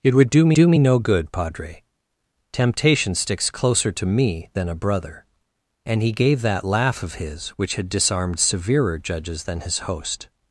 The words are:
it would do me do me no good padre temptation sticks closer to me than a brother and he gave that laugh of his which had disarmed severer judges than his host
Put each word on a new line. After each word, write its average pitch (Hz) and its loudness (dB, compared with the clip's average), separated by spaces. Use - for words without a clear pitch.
it 127 4
would 131 8
do 160 6
me 160 4
do 160 6
me 165 6
no 131 6
good 98 0
padre 80 -8
temptation 123 2
sticks - -4
closer 120 0
to - -4
me 98 0
than 90 -2
a 85 -6
brother 95 -4
and 113 -2
he 113 0
gave 127 2
that 104 -2
laugh 113 0
of 87 -8
his 78 -10
which - -4
had 92 -6
disarmed 90 -2
severer 98 0
judges 80 -8
than 87 -6
his - -6
host - -8